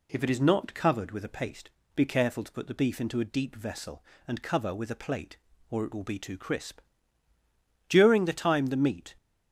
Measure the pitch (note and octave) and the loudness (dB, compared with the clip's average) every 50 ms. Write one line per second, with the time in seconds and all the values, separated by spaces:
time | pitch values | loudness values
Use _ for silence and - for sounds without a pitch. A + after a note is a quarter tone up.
0 | _ _ - A#2+ C#3 C#3 B2+ A#2 C3+ D#3 F#3+ G3 - - - - - E3 C#3 A2+ | _ _ -4 -2 0 0 2 4 6 4 4 4 2 -6 -10 0 2 2 2 2
1 | F#2+ E2+ A2 G#2 G2 - - - B2 G#2+ - - - - _ _ _ _ _ - | -4 -8 -8 -10 -10 -10 -8 -8 -8 -8 -8 -14 -20 -20 _ _ _ _ _ 0
2 | C#3 C#3 - C3+ B2 A#2+ - A#2+ G#2+ - _ A#2+ - - A#2 - C#3 B2 A#2+ - | 0 2 4 2 2 2 0 -4 -8 -8 _ -10 -10 -10 -2 0 0 -2 0 -2
3 | A#2+ A2 - A#2+ A#2 G#2+ - C3+ C3+ B2+ - G#2+ G#2+ G#2+ - - - - D2+ - | -6 -2 -2 -2 -2 0 -2 -4 -4 -4 -8 -8 -8 -8 -8 -8 -12 -12 -14 -14
4 | _ - - _ _ - A#2+ A2 - - E3+ D#3 A2+ F#2+ F2+ G#2 A2+ A2 A#2 _ | _ -20 -20 _ _ -6 -6 -6 -2 -2 -2 0 0 -2 -4 -4 -4 -6 -8 _
5 | - - C#3+ G2+ D#2+ _ - _ _ _ - _ _ _ A#2 A2+ A2 - - G#2+ | -4 -6 -6 -6 -6 _ -18 _ _ _ -20 _ _ _ -4 -4 -4 -4 -6 -8
6 | G2 - G#2 G2 - - F#2+ F#2 - - D3+ - - - - - _ _ _ _ | -6 -6 -6 -6 -6 -10 -10 -10 -6 -6 -6 -6 -6 -12 -18 -20 _ _ _ _
7 | _ _ _ _ _ _ _ _ _ _ _ _ _ _ _ _ _ _ - F#3 | _ _ _ _ _ _ _ _ _ _ _ _ _ _ _ _ _ _ 6 8
8 | G3 A3+ A3+ G#3 F#3 E3 D#3+ - - F3 D#3 D3 C3+ C3 C3+ C3 C#3 C#3 F#2+ E2+ | 8 8 8 6 4 0 -2 0 2 2 2 4 2 0 2 2 2 2 2 -2
9 | - - - _ _ _ _ _ _ _ | -12 -20 -20 _ _ _ _ _ _ _